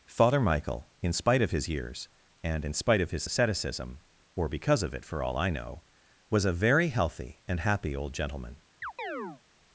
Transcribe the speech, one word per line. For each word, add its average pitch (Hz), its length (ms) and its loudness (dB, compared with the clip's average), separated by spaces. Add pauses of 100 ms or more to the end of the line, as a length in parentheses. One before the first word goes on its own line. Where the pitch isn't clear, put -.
Father 123 360 4
Michael 76 460 0 (140)
in 87 120 2
spite 123 300 4
of 92 100 2
his 73 160 0
years, 64 400 -6 (340)
and 80 220 0
in 73 100 -4
spite 107 280 2
of 82 80 0
his - 160 -4
asceticism 69 760 -2 (360)
(or 85 120 0
because 131 340 2
of 69 120 -4
it, 64 100 -8
for 78 180 -6
all 64 160 -2
I 92 120 0
know), 62 320 -6 (480)
was 101 160 2
a 92 60 4
very 123 380 2
healthy 80 580 -2
and 87 120 0
happy 98 360 0
old 71 180 -4
gentleman. 69 440 -6 (1160)